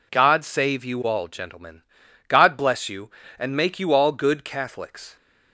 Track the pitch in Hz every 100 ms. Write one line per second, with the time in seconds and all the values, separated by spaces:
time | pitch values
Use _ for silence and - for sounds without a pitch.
0 | _ 127 135 160 151 - 139 135 127 123
1 | 117 107 87 - 90 87 82 82 _ _
2 | _ _ _ 131 175 135 139 120 - 98
3 | 104 - - - 131 139 175 185 185 139
4 | 147 139 143 151 - 139 127 - 87 -
5 | - _ _ _ _